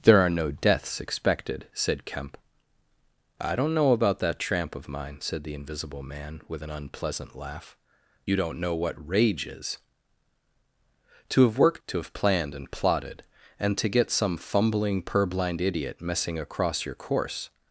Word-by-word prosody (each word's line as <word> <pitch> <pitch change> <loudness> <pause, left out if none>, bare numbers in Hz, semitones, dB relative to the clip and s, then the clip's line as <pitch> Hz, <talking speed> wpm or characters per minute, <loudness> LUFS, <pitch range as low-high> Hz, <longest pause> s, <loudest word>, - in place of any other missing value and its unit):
"There 110 -3 +11
are 90 -1 +5
no 85 -3 0
deaths 70 - +2
expected," - - -1
said - - 0
Kemp. 70 -1 -7 1.0
"I - - -1
don't 155 +5 +1
know 150 -4 +6
about 110 -5 +4
that - - 0
tramp - - -1
of - - -11
mine," 70 0 -8
said 80 +1 -3
the 75 -1 -7
Invisible 75 0 -7
Man, 75 +3 -10
with 80 -2 -7
an 75 - -8
unpleasant 75 -2 -6
laugh. - - -11 0.5
"You 95 - +3
don't 85 -3 -2
know 85 -1 -1
what 80 -2 -3
rage 105 +4 +3
is!... - - -6 1.5
To 130 - +8
have 115 -3 +3
worked 165 - +6
to 90 - -2
have 80 0 -8
planned 85 -8 +1
and 70 -1 -11
plotted, - - 0 0.4
and 100 0 +1
to 110 - +1
get 120 +3 +4
some 95 -6 +2
fumbling 105 0 +1
purblind 90 -2 0
idiot 90 -2 -2
messing 85 -1 -1
across 75 - -1
your - - -7
course! - - -3
85 Hz, 165 wpm, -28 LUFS, 75-100 Hz, 1.5 s, There